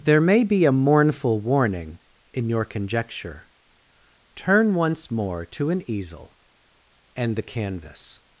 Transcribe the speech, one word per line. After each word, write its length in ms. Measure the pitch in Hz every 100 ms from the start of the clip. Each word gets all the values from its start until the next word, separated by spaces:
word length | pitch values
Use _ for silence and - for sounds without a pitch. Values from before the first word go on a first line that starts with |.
There 180 | 151 151
may 220 | 165 214
be 220 | 214 202
a 60 | 156
mournful 680 | 135 139 151 151 - 123 110
warning 580 | 107 139 117 92 80 85 _ _ _
in 160 | - 113
your 160 | 113
conjecture. 840 | 110 107 98 113 - - 90 73 - _ _ _ _ _ _ _ _
Turn 380 | - - 202 220
once 380 | 180 160 160 -
more 340 | 113 101 87
to 240 | 87 - 147
an 140 | 185
easel 500 | - 104 90 76 65 _ _ _ _ _ _ _ _
and 200 | - 120
the 80 | 110
canvas!" 800 | - 117 101 92 78 - - - _ _